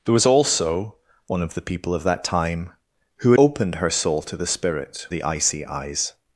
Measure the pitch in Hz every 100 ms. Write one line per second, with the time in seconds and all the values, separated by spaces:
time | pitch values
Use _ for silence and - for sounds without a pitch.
0 | - 117 127 135 143 - 85 82 107 _
1 | _ _ _ 90 85 - - 90 87 87
2 | 90 87 - 90 85 85 85 _ _ _
3 | _ _ 120 123 143 143 98 - 85 -
4 | 87 78 - 85 87 - 90 76 67 -
5 | - 85 73 80 - 76 - 73 73 71
6 | - _ _